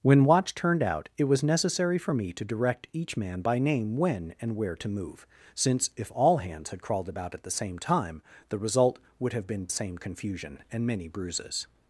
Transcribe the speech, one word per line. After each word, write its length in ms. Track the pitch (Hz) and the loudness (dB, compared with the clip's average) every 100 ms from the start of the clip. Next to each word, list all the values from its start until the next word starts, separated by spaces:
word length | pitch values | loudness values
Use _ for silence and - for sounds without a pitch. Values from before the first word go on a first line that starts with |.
When 220 | 135 139 | 8 8
watch 300 | 139 175 185 | 10 6 4
turned 260 | - 175 170 | -2 0 2
out 280 | 107 78 - - | 2 0 -6 -2
it 60 | |
was 180 | 139 135 | 4 4
necessary 560 | 147 165 180 - 175 180 | 4 2 0 0 0 0
for 120 | - | 0
me 220 | 139 95 | -2 -2
to 120 | - | -6
direct 420 | 104 110 123 120 - | -6 0 0 0 -8
each 240 | 160 170 - | -8 -6 -4
man 240 | 95 92 | -4 -2
by 180 | 98 123 | 0 2
name 380 | 143 139 107 120 | 2 2 0 0
when 360 | 180 104 82 - | 0 0 -6 -6
and 140 | 117 | -6
where 200 | 107 101 85 | -2 -4 -4
to 100 | 107 | -4
move, 400 | 101 82 - - - - | -4 -6 -12 -20 -20 -18
since 380 | - 139 127 - | -2 0 2 -2
if 160 | - 117 | -6 -8
all 220 | - 143 170 | 2 4 4
hands 340 | 90 78 78 | 0 -8 -10
had 100 | 92 | -12
crawled 300 | - 101 92 | -4 -4 -2
about 240 | 90 90 | -8 -8
at 100 | - | -10
the 60 | 92 | -8
same 280 | - 104 90 | -6 -6 -6
time 440 | - 175 90 78 _ - _ | 0 0 0 -10 _ -20 _
the 100 | 107 | -4
result 400 | 107 123 127 - _ _ | 0 4 4 2 _ _
would 140 | 123 | -4
have 120 | 117 95 | -4 -4
been 220 | 101 90 | -6 -6
same 280 | - 104 87 | -6 -6 -8
confusion 600 | 101 85 107 90 78 67 - | -10 -8 -6 -6 -10 -14 -8
and 160 | 113 117 | -4 -2
many 220 | 107 82 | -2 -6
bruises. 580 | 101 90 - - - - _ | -8 -6 -6 -8 -10 -10 _